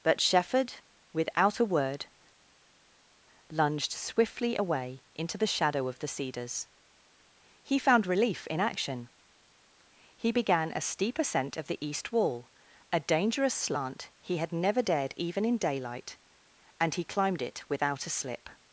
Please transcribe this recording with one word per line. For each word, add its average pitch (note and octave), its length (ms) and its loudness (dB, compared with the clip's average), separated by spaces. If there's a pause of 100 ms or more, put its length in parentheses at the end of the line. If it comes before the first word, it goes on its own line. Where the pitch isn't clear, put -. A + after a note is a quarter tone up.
But - 180 2
Shefford, B3 540 2 (380)
without E3+ 460 2
a A#3+ 60 6
word, D3 420 0 (1400)
lunged D3+ 400 0
swiftly - 680 0
away C3+ 440 -2 (120)
into E3 240 -6
the G#3+ 80 2
shadow C#3+ 420 2
of B2 100 -6
the D3 100 -4
cedars. B2 600 -6 (960)
He C4+ 160 0
found A#3+ 280 6
relief G3+ 400 2
in D#3+ 140 -2
action. C3 500 -4 (1040)
He A#3 160 0
began F3 400 2
a - 80 -4
steep - 380 -2
ascent C#3+ 380 -2
of D3+ 120 -8
the - 120 -4
east D3 320 -6
wall, D3+ 360 0 (440)
a E3+ 80 2
dangerous A3 540 2
slant C3 560 -4 (100)
he F3+ 180 -2
had D#3+ 140 -2
never F#3+ 300 2
dared D#3 360 0
even E3+ 280 -2
in A#3 140 2
daylight, C3 600 -4 (640)
and E3 140 2
he F3 100 -2
climbed F#3+ 380 0
it - 260 -8
without C#3+ 380 -2
a D#3 40 -8
slip. - 380 -6 (240)